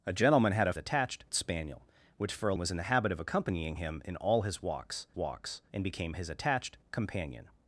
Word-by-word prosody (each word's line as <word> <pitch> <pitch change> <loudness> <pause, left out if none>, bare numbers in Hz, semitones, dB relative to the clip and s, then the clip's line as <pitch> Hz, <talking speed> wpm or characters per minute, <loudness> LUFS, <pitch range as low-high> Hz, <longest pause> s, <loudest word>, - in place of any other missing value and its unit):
A 95 - -2
gentleman 130 +1 +7
had 105 0 +4
a 90 - +3
attached - - 0
spaniel, 80 -5 -1 0.3
which 105 +1 -2
for 110 - -2
a 95 - +3
was 85 +2 -1
in 90 - -2
the 85 - -3
habit 125 -1 +4
of 90 - -3
accompanying 80 -1 -1
him 80 -3 -5
in 90 - -7
all 115 +5 +3
his 100 -5 -3
walks - - -4
walks, - - -5
and 100 - -2
became 90 -3 -4
his 85 0 -6
attached 80 - 0
companion. 65 -4 -4
90 Hz, 205 wpm, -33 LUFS, 80-105 Hz, 0.3 s, gentleman